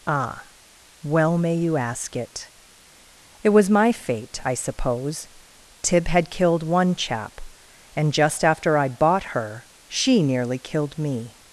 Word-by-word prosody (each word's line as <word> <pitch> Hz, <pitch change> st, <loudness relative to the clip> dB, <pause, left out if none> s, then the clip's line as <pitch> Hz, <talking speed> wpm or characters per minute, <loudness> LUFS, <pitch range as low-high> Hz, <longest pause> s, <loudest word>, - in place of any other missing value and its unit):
"Ah, -, -, -3 dB, 0.6 s
well 160 Hz, +2 st, +2 dB
may 170 Hz, -1 st, 0 dB
you 170 Hz, -2 st, 0 dB
ask 120 Hz, -2 st, -5 dB
it! 120 Hz, -2 st, -8 dB, 0.9 s
It 210 Hz, -, +5 dB
was 210 Hz, -1 st, +6 dB
my 215 Hz, +2 st, +5 dB
fate, 125 Hz, -, -6 dB
I 130 Hz, -, -2 dB
suppose. 130 Hz, +5 st, -5 dB, 0.5 s
Tib 175 Hz, -1 st, +2 dB
had 175 Hz, 0 st, +2 dB
killed 170 Hz, -3 st, +1 dB
one 180 Hz, +2 st, +2 dB
chap; -, -, -5 dB, 0.6 s
and 150 Hz, -1 st, +1 dB
just 150 Hz, +4 st, +2 dB
after 160 Hz, 0 st, +3 dB
I 140 Hz, -2 st, +2 dB
bought 160 Hz, +9 st, +2 dB
her 110 Hz, 0 st, -6 dB, 0.2 s
she 250 Hz, -8 st, +3 dB
nearly 125 Hz, -2 st, -1 dB
killed 145 Hz, +2 st, -5 dB
me. 120 Hz, -7 st, -6 dB
155 Hz, 140 wpm, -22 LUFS, 130-175 Hz, 0.9 s, was